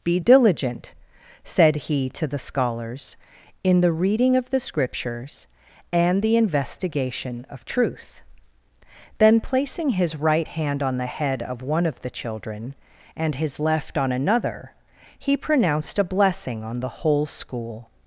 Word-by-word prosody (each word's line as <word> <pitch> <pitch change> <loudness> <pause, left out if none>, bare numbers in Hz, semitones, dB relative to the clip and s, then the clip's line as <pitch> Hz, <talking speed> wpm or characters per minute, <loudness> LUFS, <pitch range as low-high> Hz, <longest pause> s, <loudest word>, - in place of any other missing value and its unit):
"Be 170 +1 +1
diligent," 180 - +4 0.5
said 155 -2 +5
he 145 -3 -2
to 155 - -3
the 145 0 -4
scholars, 120 -1 -3 0.5
"in 180 -1 +5
the 175 -1 +4
reading 210 +10 +2
of 255 -1 +1
the 265 0 +1
Scriptures, 125 - -4 0.5
and 175 +3 +3
the 220 +1 +3
investigation 140 - -2
of 135 -4 -14
truth." - - -3 1.0
Then 220 +1 +7
placing 275 +3 -1
his 175 -6 0
right 155 +1 +1
hand 145 -3 -3
on 130 -1 -1
the 125 - -2
head 135 -2 -3
of 125 +1 -7
one 155 +6 0
of 155 -6 -4
the 125 - -6
children, 110 +3 -8 0.4
and 155 -3 -2
his 150 -1 -3
left 155 0 -1
on 130 -1 +1
another, 190 - -1 0.4
he 280 0 +1
pronounced 180 - 0
a 200 - +4
blessing 185 - 0
on 115 +2 -6
the 130 - -7
whole 150 -2 +2
school. 115 -5 -6
150 Hz, 145 wpm, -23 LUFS, 125-185 Hz, 1.0 s, Then